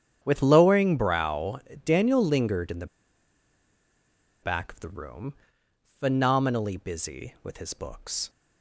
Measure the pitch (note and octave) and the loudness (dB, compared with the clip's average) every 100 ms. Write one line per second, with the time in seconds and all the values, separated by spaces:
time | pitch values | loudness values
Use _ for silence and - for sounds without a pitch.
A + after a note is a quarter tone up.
0 | _ _ - C#3+ C3+ D3+ F3+ G3+ G3 D3 | _ _ -2 2 6 8 8 6 2 2
1 | G2+ E2+ D#2 D2+ E2+ C3+ - D3 - E3 | 2 0 -2 -4 -6 -8 -14 -10 0 2
2 | A3+ C4 F3+ C#3+ A2+ F#2+ F2 F#2+ F2 _ | 4 2 2 0 0 -2 -4 -8 -10 _
3 | _ _ _ _ _ _ _ _ _ _ | _ _ _ _ _ _ _ _ _ _
4 | _ _ _ _ F2+ F2 - - E2 D#2 | _ _ _ _ -6 -6 -8 -14 -14 -14
5 | C#2+ B1+ B2+ - _ _ _ _ _ _ | -16 -12 -14 -14 _ _ _ _ _ _
6 | C#3 C3 B2+ C3+ C3+ A#2+ G#2 F#2 - E2 | -2 2 2 2 0 -2 -4 -8 -8 -8
7 | - C2+ - _ - - E2 - D2 - | -10 -12 -16 _ -16 -14 -14 -12 -12 -14
8 | - - - _ _ _ | -12 -10 -10 _ _ _